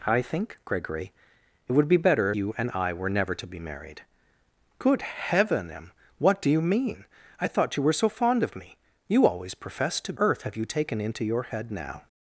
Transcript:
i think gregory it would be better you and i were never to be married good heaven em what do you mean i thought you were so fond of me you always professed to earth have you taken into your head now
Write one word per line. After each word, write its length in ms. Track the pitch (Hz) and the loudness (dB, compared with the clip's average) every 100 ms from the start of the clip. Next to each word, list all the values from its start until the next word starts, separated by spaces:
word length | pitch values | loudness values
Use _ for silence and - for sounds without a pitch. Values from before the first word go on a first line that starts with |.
i 160 | - 120 | 2 0
think 360 | 127 165 220 - | 0 -4 -4 -8
gregory 460 | - 95 - 80 95 _ _ _ _ _ - | -4 -4 -2 -6 -8 _ _ _ _ _ 0
it 60 | |
would 180 | 131 147 | 2 4
be 80 | 175 | 4
better 340 | 175 127 101 | 4 2 2
you 200 | 104 101 - | 0 -2 -2
and 120 | 120 | -4
i 220 | 95 90 | -2 -2
were 160 | 87 95 | -2 -2
never 240 | 101 92 | 0 0
to 120 | 90 90 | -4 -8
be 140 | 90 | -10
married 420 | 82 71 78 78 - _ _ _ _ _ _ _ | -10 -10 -12 -18 -20 _ _ _ _ _ _ _
good 240 | 254 277 | 2 2
heaven 680 | - - - 175 214 131 85 | -2 -10 0 2 2 0 -4
em 220 | 78 85 _ _ _ | -12 -16 _ _ _
what 220 | 160 190 | 2 4
do 80 | - | 2
you 120 | 156 | 2
mean 440 | 165 214 262 - - _ - - | 2 0 -2 -6 -16 _ -20 -6
i 80 | 185 | -2
thought 280 | - 131 - | 0 0 2
you 60 | |
were 100 | 139 | 2
so 160 | 160 220 | 2 0
fond 360 | - 240 247 | 2 2 2
of 120 | 143 95 | 0 -4
me 220 | - - _ _ _ | -16 -20 _ _ _
you 180 | 233 226 | 6 6
always 280 | 90 92 | 4 -8
professed 520 | - - - 143 - - | -10 -12 -2 -2 -2 -8
to 80 | - | 0
earth 240 | 208 131 | 0 2
have 120 | - 113 | -4 -4
you 100 | 110 | -2
taken 340 | 156 151 110 | -2 -2 -2
into 240 | 107 - | -2 -2
your 200 | 107 117 | -2 -2
head 260 | - 113 113 | -2 -8 -6
now 340 | 98 73 73 _ _ | -6 -6 -10 _ _